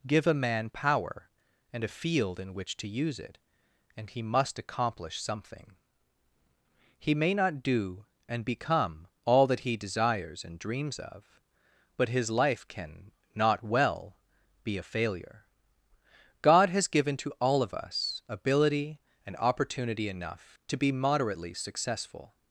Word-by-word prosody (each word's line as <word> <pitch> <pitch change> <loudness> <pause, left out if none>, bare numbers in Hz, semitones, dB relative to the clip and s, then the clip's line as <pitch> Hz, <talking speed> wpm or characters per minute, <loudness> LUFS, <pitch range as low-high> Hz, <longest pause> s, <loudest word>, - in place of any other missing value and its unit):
Give 155 +2 +4
a 165 - +6
man 115 -6 -1
power, 145 +2 0 0.4
and 120 -1 -7
a 110 - -4
field 145 - -1
in 95 0 -10
which 95 -1 -6
to 110 - -7
use 135 +6 -3
it, - - -15 0.6
and 110 -2 -12
he 115 +4 -8
must 130 +5 +1
accomplish 115 -9 -4
something. 105 -3 -8 1.2
He 150 - +1
may 155 +5 +3
not 190 -8 +1
do 105 -7 -1 0.2
and 120 -1 -5
become 110 - -1 0.2
all 130 +3 +8
that 130 -1 0
he 120 -3 -2
desires 100 -4 -1
and 85 0 -14
dreams 125 - -5
of, - - -14 0.7
but 125 -2 +2
his 120 -2 0
life 120 +3 +2
can - - -13 0.2
not - - +3
well - - +1 0.5
be 105 -3 -3
a 90 - -8
failure. 110 -5 -4 1.0
God 175 +6 +9
has 195 0 +2
given 145 -2 +2
to 145 +2 -6
all 130 +2 +4
of 115 -8 -2
us - - -3
ability 145 +2 +1 0.3
and - - -10
opportunity 115 -2 -1
enough 90 -3 -11
to - - -2
be 140 -1 +3
moderately 130 - 0
successful. - - -6
120 Hz, 145 wpm, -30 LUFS, 105-145 Hz, 1.2 s, God